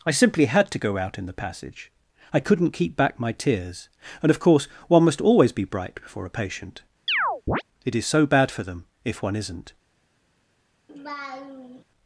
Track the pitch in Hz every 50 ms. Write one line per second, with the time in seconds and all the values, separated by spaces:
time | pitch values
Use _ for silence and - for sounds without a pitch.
0 | _ 165 143 - 247 220 - 165 147 113 135 202 - - - - - 107 98 95
1 | 92 92 - - 92 90 92 - 98 92 - - - 65 - - - _ _ _
2 | _ _ _ _ _ _ - 147 139 - 208 170 175 156 - - 180 160 156 -
3 | 143 143 - - 117 117 110 - - 151 120 95 90 87 87 - - _ _ _
4 | - - - - - 156 151 - - 180 165 143 - - - - - _ 170 165
5 | 165 165 151 - 151 208 240 214 135 113 - 117 95 - - 98 90 95 _ -
6 | - - - 104 95 90 - - 104 92 - - 85 92 - - _ _ _ _
7 | _ - - - - - 719 523 _ - - - - _ _ _ _ 131 117 117
8 | - - - 151 151 139 147 135 135 - - - 98 92 90 87 - _ _ _
9 | _ 117 107 - - 98 101 107 104 98 85 85 - - _ _ _ _ _ _
10 | _ _ _ _ _ _ _ _ _ _ _ _ _ _ _ _ _ _ - 285
11 | 277 294 285 285 277 277 262 269 277 277 269 262 254 247 247 262 _ _ _ _
12 | _